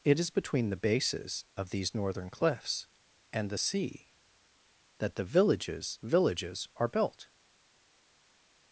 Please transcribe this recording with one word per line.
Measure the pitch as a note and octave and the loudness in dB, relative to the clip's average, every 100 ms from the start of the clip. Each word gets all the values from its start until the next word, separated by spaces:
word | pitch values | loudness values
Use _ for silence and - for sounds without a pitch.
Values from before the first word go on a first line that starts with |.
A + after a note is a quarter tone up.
It | D3+ D3 | 4 2
is | F3 | 2
between | - - C#3 A2+ | -2 0 0 0
the | F#2+ | 0
bases | G#2+ A#2+ - - - - - | 2 2 0 -4 -8 -10 -10
of | - F#2 | -10 -4
these | G2+ F#2 | -2 -2
northern | A2+ G2 F#2 F2+ | -2 -2 -4 -8
cliffs | - E3 B2+ - - - _ _ _ _ | 0 0 0 -6 -8 -8 _ _ _ _
and | A2 G#2 | -4 -2
the | G2+ | -2
sea | - G3 F#3 - _ _ _ _ _ _ _ _ _ _ | -2 -2 -4 -8 _ _ _ _ _ _ _ _ _ _
that | G#2 - | -4 -2
the | |
villages | F#2+ D#3 G3+ G2 - E2 - - | 2 4 6 4 0 -6 -8 -10
villages | G#2+ E3 D#3+ F2 F2+ F#2 - | 2 4 4 0 -6 -8 -12
are | - A#2+ | -2 0
built. | A3 G#3 - - _ _ _ _ _ _ _ _ _ _ _ _ _ _ | 2 -2 -2 -20 _ _ _ _ _ _ _ _ _ _ _ _ _ _